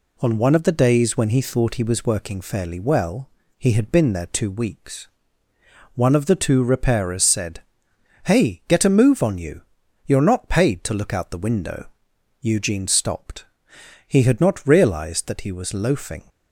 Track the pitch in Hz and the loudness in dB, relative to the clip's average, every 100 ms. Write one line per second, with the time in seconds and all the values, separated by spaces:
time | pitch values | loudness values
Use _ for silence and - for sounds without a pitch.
0 | _ _ 127 110 123 160 175 160 123 120 | _ _ -2 0 2 2 0 2 2 4
1 | 117 - 107 127 - 120 117 - 113 117 | 0 -2 0 -2 -2 -2 -2 -2 -4 -2
2 | - 107 - 98 - 104 87 87 110 151 | -2 -4 -6 -12 -6 -6 -6 -6 -2 -2
3 | 85 104 131 _ _ _ 131 110 104 170 | -2 -8 -14 _ _ _ 0 0 2 2
4 | 147 92 87 - 110 95 113 76 - - | 2 -2 -6 -6 -6 -4 -8 -8 -18 -18
5 | - _ _ _ _ _ _ - - - | -18 _ _ _ _ _ _ -20 -14 0
6 | 123 147 143 185 - 131 120 127 - 113 | 4 4 2 0 4 2 2 0 2 0
7 | 90 92 - - 87 82 _ _ _ _ | -2 -2 0 0 -4 -12 _ _ _ _
8 | _ _ - 220 139 87 - 170 - 196 | _ _ 2 2 2 -2 0 2 4 6
9 | 269 277 113 92 80 - _ _ _ _ | 4 4 -2 -2 -8 -12 _ _ _ _
10 | - 135 160 247 _ 165 175 92 - 104 | 0 4 4 2 _ 2 2 0 -6 -6
11 | 101 95 - 90 104 113 - - - _ | -4 -6 -6 -6 -4 -4 -6 -12 -14 _
12 | _ _ _ _ 113 107 104 101 95 - | _ _ _ _ -4 -2 -4 -6 -2 -2
13 | - - - - _ _ _ - - - | -2 -8 -12 -20 _ _ _ -20 -20 -20
14 | _ 143 123 120 180 - - 165 143 80 | _ 2 4 2 0 0 2 4 4 0
15 | 80 85 - 110 101 90 90 101 113 143 | -6 -8 -8 -10 -8 -10 -8 -6 -4 -4
16 | - 78 _ _ _ | -6 -14 _ _ _